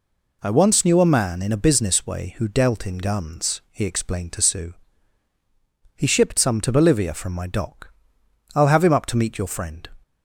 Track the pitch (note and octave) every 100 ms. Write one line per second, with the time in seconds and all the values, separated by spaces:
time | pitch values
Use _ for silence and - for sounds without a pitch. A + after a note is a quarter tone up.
0 | _ _ _ _ G2+ A#2 G3+ - F3 F3
1 | F3 C3+ F#2+ F2 G2 G#2+ D#3 C#3+ G#2+ -
2 | - F2+ F2+ - A2 A#2 B2+ A2 G#2 F2+
3 | G2 G#2 D#2+ E2 - - _ - G2+ -
4 | - F2+ E2+ - - - E2+ - _ _
5 | _ _ _ _ _ _ _ _ _ _
6 | C#3+ - A#3 - C3 A2 - B2 E3 A#2
7 | F2 E2+ F2+ F2 F2+ G#2 D#2 _ - _
8 | _ _ _ _ _ C#3+ C#3+ D#3 F3+ C#3
9 | - A#2 A2+ - F#2 - E2 D#2+ - -
10 | _ _